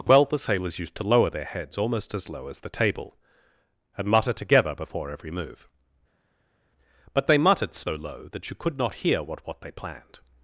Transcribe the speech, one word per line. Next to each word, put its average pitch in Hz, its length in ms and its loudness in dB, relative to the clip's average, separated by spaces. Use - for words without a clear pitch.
Well, 139 180 10
the 143 140 -2
sailors 92 400 -2
used 85 160 -8
to 92 120 -6
lower 110 220 6
their 76 160 -6
heads 80 320 -8
almost 110 360 -2
as 95 160 -6
low 69 180 -10
as 69 120 -12
the - 100 -12
table - 480 -2
and 98 100 -4
mutter 110 260 4
together 104 400 2
before 73 380 -8
every 78 200 -10
move, 82 360 -8
but - 140 2
they 151 100 6
muttered 160 360 4
so 80 220 -2
low 76 360 -10
that - 180 -10
you 101 60 -8
could 147 220 -4
not 120 180 0
hear 107 280 2
what 76 240 -8
what - 140 -10
they 71 100 -12
planned. - 480 -12